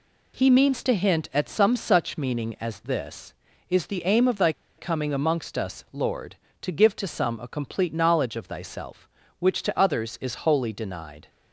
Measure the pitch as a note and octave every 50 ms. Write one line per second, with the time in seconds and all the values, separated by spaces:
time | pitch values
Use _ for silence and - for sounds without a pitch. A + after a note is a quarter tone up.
0 | _ _ _ _ _ _ _ - C4 C4+ B3+ C4 C4+ C#4+ C4 - - - A#3 F3+
1 | F3+ G3+ E3+ D#3+ - - - C#3+ C#3+ - - - G#3 G#3+ B3 A3+ - - G3+ F3
2 | - - - - C#3 C3 B2 A#2+ A2+ A2+ A2+ _ A2+ A#2 G#2+ - - A#2+ C3 G2+
3 | D2 D2 - - - - _ _ _ _ _ _ _ _ F#3 F3+ - - G3+ F#3
4 | - F3+ G#3 A#3 B3+ B3+ A3 G#3+ F#3+ E3 D#3 _ _ _ _ _ - - E3+ D#3
5 | D3+ D3 C#3+ C3+ C#3+ D#3+ E3 E3+ - - - C3+ G2+ F#2 - - - _ - C#3
6 | C#3+ A2+ F2 C2 B1 E2 - _ _ _ _ _ - - D#3+ C#3 G#3 A3 - -
7 | G3+ F3 - - C#3 B2 A#2 G#2 A2+ - - D3 C#3+ - - - F#3 D#3+ - E3
8 | E3 E3 E3+ D#3+ C3+ A2+ - A#2 G2+ - F2+ E2 F2+ - - - D#2 C2 - -
9 | _ _ _ _ _ _ _ _ F3 F#3 - - - - - - F#3+ F#3 D#3 A#2
10 | A2+ A2+ - - C3 B2+ - - - D#3+ D3+ C#3 B2 A2+ G#2 - A2+ G2 F#2 E2+
11 | D#2+ D2+ D2+ D#2 - _ _ _ _ _